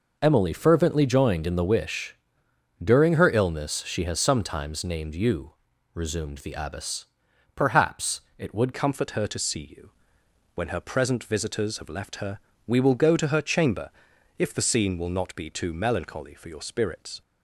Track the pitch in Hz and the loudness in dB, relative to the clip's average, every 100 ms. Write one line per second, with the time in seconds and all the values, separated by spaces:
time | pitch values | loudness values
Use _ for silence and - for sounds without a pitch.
0 | _ _ 151 135 90 - 156 165 170 151 | _ _ 4 4 2 2 4 6 4 2
1 | 139 131 131 85 82 87 87 110 - - | 4 4 4 2 0 0 2 2 0 -8
2 | - - _ _ _ _ _ _ 85 123 | -10 -16 _ _ _ _ _ _ 4 6
3 | 165 156 175 110 92 80 73 - - - | 6 6 4 4 2 0 -6 -8 -6 -4
4 | 85 80 - 131 - 80 73 78 92 82 | -4 0 2 2 0 -6 -6 -8 -6 -6
5 | 78 80 117 85 80 _ _ _ _ 85 | -6 -2 0 0 -6 _ _ _ _ -6
6 | 82 82 76 71 - 76 76 - - - | -4 -4 -6 -10 -10 -8 -8 -8 -8 -8
7 | - _ _ _ _ - 196 156 113 - | -10 _ _ _ _ -2 2 4 2 -4
8 | - - _ - 104 101 127 - 143 - | -6 -6 _ -14 -8 -2 -2 0 -2 -2
9 | 139 - 104 - - 82 73 - - _ | -4 -2 -4 -4 -4 -6 -10 -18 -20 _
10 | _ _ _ _ _ - 85 90 - 131 | _ _ _ _ _ -6 -4 -4 -2 0
11 | 127 123 - 107 110 - 107 110 - 87 | 0 -2 -2 -4 -2 -4 -4 -6 -10 -10
12 | 98 - 101 104 _ _ - 123 135 123 | -10 -10 -10 -10 _ _ 0 4 4 6
13 | 156 165 151 156 - - 156 92 71 _ | 4 4 0 -2 0 0 2 0 -8 _
14 | _ _ _ - 147 - - 120 101 87 | _ _ _ -4 -4 -2 0 2 0 0
15 | 87 92 90 - 78 - 90 80 113 107 | -2 -2 -4 -8 -10 -6 -6 -2 -2 -2
16 | 76 78 71 73 82 76 - - 104 - | -4 -12 -14 -18 -18 -14 -8 -2 -2 -4
17 | - - _ _ | -14 -16 _ _